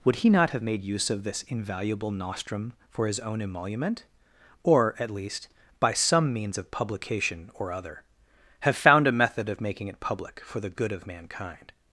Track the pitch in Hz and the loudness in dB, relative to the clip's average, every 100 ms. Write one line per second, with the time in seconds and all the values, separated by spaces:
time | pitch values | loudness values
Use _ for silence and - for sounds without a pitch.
0 | 131 123 233 196 165 127 110 110 98 101 | 4 6 6 6 4 0 -2 -4 -2 -2
1 | - 104 104 - - 120 104 92 104 104 | -2 -2 -4 -8 -6 -6 -6 -4 -4 -2
2 | 107 101 92 - - 104 113 - _ - | -4 -4 -6 -8 -8 -6 -8 -12 _ -4
3 | 110 98 110 110 101 90 95 110 165 233 | -4 -4 -6 -6 -6 -6 -6 -4 -4 -6
4 | _ _ _ _ _ _ - 147 113 - | _ _ _ _ _ _ 6 6 6 0
5 | 120 101 98 - - _ _ _ 117 - | -6 -4 -8 -10 -14 _ _ _ 0 2
6 | - 165 151 117 104 98 90 - 107 101 | 4 4 4 -2 -4 -6 -8 -6 -4 -4
7 | - 107 - 85 82 - 95 92 87 76 | -4 -2 -2 -6 -16 -8 -6 -6 -10 -16
8 | _ _ _ _ _ _ 143 - 151 147 | _ _ _ _ _ _ 0 6 8 8
9 | 139 120 120 - 107 101 104 95 98 95 | 6 2 0 0 -6 -4 -6 -6 -10 -8
10 | - 101 90 - - 117 98 87 110 95 | -6 -6 -8 -14 -10 -8 -8 -4 -4 -4
11 | 95 85 85 - 92 78 - _ _ | -10 -14 -14 -10 -10 -12 -20 _ _